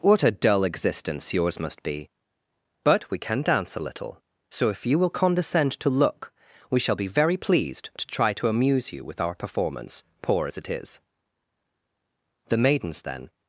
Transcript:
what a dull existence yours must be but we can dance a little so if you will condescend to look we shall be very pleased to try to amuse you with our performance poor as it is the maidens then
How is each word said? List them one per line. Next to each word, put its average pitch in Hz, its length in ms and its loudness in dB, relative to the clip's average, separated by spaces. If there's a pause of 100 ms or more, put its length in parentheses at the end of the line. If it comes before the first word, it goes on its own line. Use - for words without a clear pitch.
what 202 220 6
a 127 80 6
dull 101 320 4
existence 82 680 -2
yours 87 280 0
must 78 240 -8
be 73 260 -6 (760)
but 175 280 2
we 90 80 -4
can 117 240 -4
dance 117 320 0
a 85 80 -6
little 64 360 -10 (300)
so 120 200 0
if 101 140 -6
you 127 140 2
will 180 140 2
condescend 175 640 0
to - 180 0
look - 420 0 (380)
we 127 80 2
shall 117 160 0
be 101 100 -4
very 151 320 2
pleased 117 600 0
to - 100 -8
try 110 260 0
to - 140 -2
amuse 127 440 2
you 67 140 -10
with 76 160 -8
our 87 140 -2
performance 78 680 -6 (200)
poor 85 240 0
as 71 100 -8
it - 140 -12
is - 300 -8 (1500)
the 113 100 2
maidens 127 440 0
then 65 280 -10 (180)